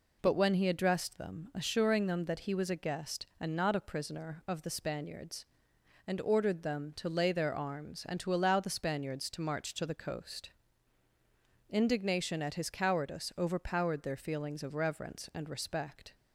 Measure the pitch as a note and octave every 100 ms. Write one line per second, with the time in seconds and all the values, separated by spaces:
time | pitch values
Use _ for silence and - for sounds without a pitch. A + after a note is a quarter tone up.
0 | _ _ F#3 E3+ G3 F#3+ F#3+ F3 F#3 F3+
1 | - - - F#3 G3 F#3 - A#3 A3 G#3+
2 | G3 F3 E3 E3 - F#3+ F#3 F3 E3 D3
3 | D3+ - - _ D#3+ D#3+ F#3+ G3+ - D#3
4 | D3 D#3 D#3+ D#3+ - E3+ E3 - D#3+ D3+
5 | D#3+ D#3+ E3 - - _ _ _ _ -
6 | - F#3+ - G#3+ G#3 E3+ D#3+ D3 D3 D3+
7 | F3 E3 F3+ F3 D3+ C#3 C#3+ C#3+ D3+ -
8 | - F3+ - F3 F#3 F#3+ F#3+ - E3+ D3
9 | C#3 C3+ - - D#3 D3 - - D#3+ D3+
10 | - A#2+ - - - _ _ _ _ _
11 | _ _ _ _ _ _ _ G#3 A#3 A#3+
12 | G3 F3+ - E3 D3 F3 D#3+ - F#3+ F3+
13 | C#3 D3+ - - F3 F3 - F3 F3 D3+
14 | C#3+ C3+ - D3+ D3 D3 C#3+ D3 D#3+ D3+
15 | - - - E3+ D3+ - - D#3+ D3 -
16 | - _ _